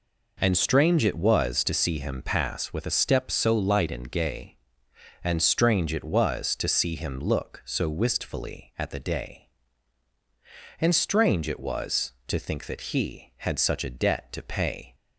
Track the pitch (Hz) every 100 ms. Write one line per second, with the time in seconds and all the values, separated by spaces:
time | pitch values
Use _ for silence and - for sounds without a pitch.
0 | _ _ _ - 95 92 - 135 165 170
1 | 107 - 98 101 62 62 - 87 - 76
2 | 71 65 - 82 67 - - 80 82 -
3 | - 131 - - 113 113 95 101 80 64
4 | 64 85 80 57 - _ _ _ _ _
5 | - - 87 85 - - 120 104 80 78
6 | 78 101 95 60 - - 85 - 87 78
7 | 80 65 82 107 - - - - 82 78
8 | 120 - - 65 57 50 - - 78 71
9 | 78 78 55 - _ _ _ _ _ _
10 | _ _ _ _ _ - - - 165 165
11 | - 208 220 90 78 - 65 58 50 -
12 | - _ - 82 - 73 - 65 - 143
13 | 85 55 - _ 90 76 - 76 69 62
14 | 101 82 - - - - 80 - - _
15 | _